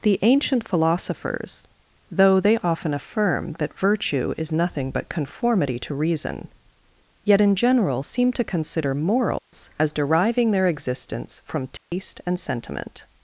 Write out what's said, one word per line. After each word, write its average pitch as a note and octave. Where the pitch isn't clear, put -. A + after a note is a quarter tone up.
The G#3
ancient B3+
philosophers, -
though F#3+
they G#3
often E3
affirm D3
that -
virtue G3
is D#3
nothing D#3
but -
conformity E3
to -
reason, D3+
yet, G3+
in G3+
general, G#3
seem B3
to A#3
consider D#3
morals F3+
as D3+
deriving G3
their F#3+
existence -
from C3
taste -
and F3+
sentiment. -